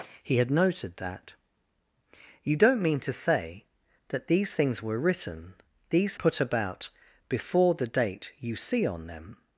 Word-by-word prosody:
He 130 - +1
had 125 0 +3
noted 155 - +1
that. 90 0 -9 1.1
"You 150 - 0
don't 225 - +6
mean 155 -5 +2
to - - -4
say 85 +5 -1 0.4
that - - -5
these 190 +4 +2
things 135 -8 0
were 110 0 -3
written 95 - -2 0.3
these 190 +4 +2
put 165 -3 +2
about 115 -7 -2 0.4
before 180 -1 +3
the 130 -7 -3
date 110 -5 -2
you 115 -2 -6
see 245 -3 +1
on 80 -3 -5
them." 80 -1 -15
125 Hz, 150 wpm, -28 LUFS, -, 1.1 s, don't